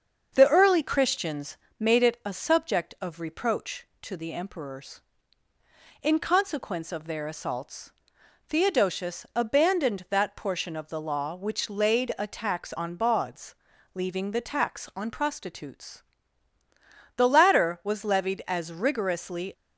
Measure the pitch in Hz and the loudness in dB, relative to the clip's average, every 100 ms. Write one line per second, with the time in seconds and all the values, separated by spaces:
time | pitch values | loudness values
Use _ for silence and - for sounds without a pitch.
0 | _ _ _ - 269 339 392 359 - - | _ _ _ 6 8 8 6 4 2 0
1 | - - 165 147 143 - _ _ 220 240 | 0 0 -4 -6 -8 -16 _ _ 2 4
2 | 240 - 208 185 - 320 - 190 - - | 4 2 -10 -8 2 2 2 -2 -2 -10
3 | 180 160 165 - 240 196 - - - _ | -10 -6 -10 -4 -2 -2 -4 -12 -16 _
4 | - 170 165 143 196 - 139 135 - - | -12 -8 -6 -6 -8 -8 -10 -10 -14 -20
5 | _ _ _ _ _ _ _ _ - _ | _ _ _ _ _ _ _ _ -20 _
6 | 294 320 - 370 403 277 - 175 160 165 | 0 0 2 2 2 -6 -4 -6 -4 -8
7 | 160 156 151 156 165 123 143 - - _ | -6 -6 -6 -6 -6 -6 -8 -16 -20 _
8 | _ _ _ _ _ 311 392 285 190 - | _ _ _ _ _ 0 2 4 2 0
9 | 175 - - 240 226 285 330 381 269 196 | -8 -8 -6 -4 2 4 4 2 0 -2
10 | - 196 202 - 202 180 185 160 151 160 | -2 0 0 -2 -4 -4 -4 -8 -6 -8
11 | 156 147 147 180 202 214 - 202 214 233 | -4 -4 -4 -4 -6 -6 -6 0 2 2
12 | 254 - 208 - 220 175 - - 170 175 | 0 -4 -6 -4 -4 -4 -6 -8 -6 -2
13 | 233 220 123 - - _ _ _ _ 185 | 2 2 0 -8 -20 _ _ _ _ -6
14 | 185 185 196 220 233 285 226 - - - | -4 -2 -2 -4 -4 -2 -2 -4 -14 -8
15 | 226 - 294 - 180 - 143 - - - | -8 -2 -4 -2 -12 -10 -14 -14 -18 -20
16 | _ _ _ _ _ _ _ _ _ - | _ _ _ _ _ _ _ _ _ -20
17 | - - 247 285 370 294 170 175 202 208 | -12 2 6 8 8 6 2 0 -4 -4
18 | 214 190 185 190 - 170 165 165 240 262 | 2 0 0 -4 -4 -4 -4 -2 0 0
19 | 190 170 - 175 185 - _ | -2 -2 -4 -8 -8 -10 _